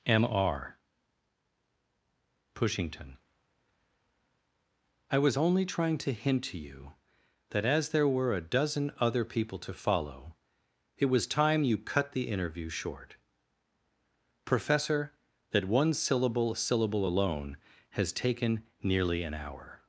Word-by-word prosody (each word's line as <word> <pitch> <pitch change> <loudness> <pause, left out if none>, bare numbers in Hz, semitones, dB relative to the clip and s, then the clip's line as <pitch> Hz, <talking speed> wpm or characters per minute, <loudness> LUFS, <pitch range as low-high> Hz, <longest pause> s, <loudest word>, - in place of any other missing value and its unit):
M 110 -1 +6
R. 100 -5 -1 1.8
PUSHINGTON. 75 -5 -3 1.9
I 135 - +4
was 140 -2 +3
only 175 +5 +4
trying 165 -4 -1
to 140 - -2
hint 130 +3 0
to 130 - -6
you 70 -2 -14 0.6
that 105 +1 0
as 150 +4 +3
there 150 -2 +3
were 130 -2 +2
a 85 -4 -4
dozen 145 - +1
other 120 0 +2
people 110 -4 -4
to 95 - -9
follow, 80 -7 -2 0.6
it - - +3
was 130 -3 +3
time 155 +1 +3
you 120 -6 +3
cut 140 +7 -1
the 125 -3 -2
interview 85 -5 -4
short, 80 - -7 1.3
Professor 150 0 +1 0.4
that 100 -2 +2
one 140 +10 +4
syllable 120 -5 +1
syllable 110 -4 +1
alone 85 -7 -1 0.3
has - - -1
taken 120 -3 0 0.2
nearly 90 -3 +1
an 80 -3 -5
hour. 75 -3 -11
115 Hz, 120 wpm, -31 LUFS, 90-140 Hz, 1.9 s, M